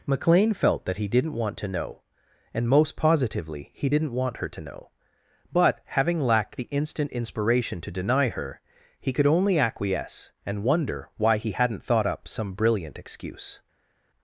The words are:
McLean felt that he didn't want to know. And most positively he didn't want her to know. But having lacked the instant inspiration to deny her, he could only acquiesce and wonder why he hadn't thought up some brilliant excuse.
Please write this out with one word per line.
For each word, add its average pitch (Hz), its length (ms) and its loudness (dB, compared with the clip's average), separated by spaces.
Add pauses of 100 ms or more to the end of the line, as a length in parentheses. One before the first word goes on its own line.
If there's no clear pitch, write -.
McLean 175 480 4
felt 90 320 2
that 92 120 0
he 104 100 -2
didn't 131 260 2
want 110 240 -4
to 104 100 -6
know. 80 340 -4 (520)
And 120 140 0
most 147 280 4
positively 107 760 0
he - 160 -2
didn't 143 260 0
want 123 240 -2
her 82 120 -6
to - 120 -10
know. 50 300 -12 (600)
But 160 340 2
having 160 360 -2
lacked 113 360 2
the 123 120 -6
instant 147 420 -2
inspiration 117 680 0
to - 100 -8
deny 113 380 0
her, 71 320 -8 (400)
he 131 120 -2
could 143 140 2
only 180 320 2
acquiesce 101 720 -2 (140)
and 104 200 -4
wonder 123 520 -2
why 110 200 2
he 110 160 -4
hadn't 120 320 -2
thought 110 240 2
up - 200 -6
some 101 260 -6
brilliant 101 440 0
excuse. - 640 -12 (640)